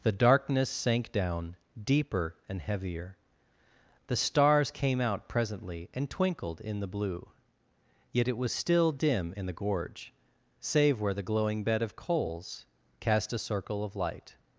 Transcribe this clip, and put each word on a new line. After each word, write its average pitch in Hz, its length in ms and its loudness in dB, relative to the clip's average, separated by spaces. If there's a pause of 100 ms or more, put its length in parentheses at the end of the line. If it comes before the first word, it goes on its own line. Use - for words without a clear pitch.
The 113 80 4
darkness 131 580 4
sank 120 440 0
down, 85 460 -2 (240)
deeper 104 540 0 (120)
and 95 140 -4
heavier. 92 560 -4 (880)
The 123 80 0
stars 147 560 4
came 131 300 0
out 107 260 -2
presently 98 680 -4
and 135 160 -4
twinkled 98 520 -2
in 104 180 -4
the 98 80 -2
blue. 98 400 -4 (840)
Yet 120 140 2
it 117 100 -2
was 123 160 -2
still 170 380 2
dim 113 440 0
in 98 100 -4
the 90 80 -4
gorge, 95 600 -4 (460)
save 147 420 2
where 101 120 2
the 98 80 -2
glowing 107 420 0
bed 110 180 2
of 110 160 -4
coals 92 680 -4 (340)
cast 110 340 0
a 113 40 -4
circle 104 460 -4
of 101 120 -8
light. 85 400 -6 (220)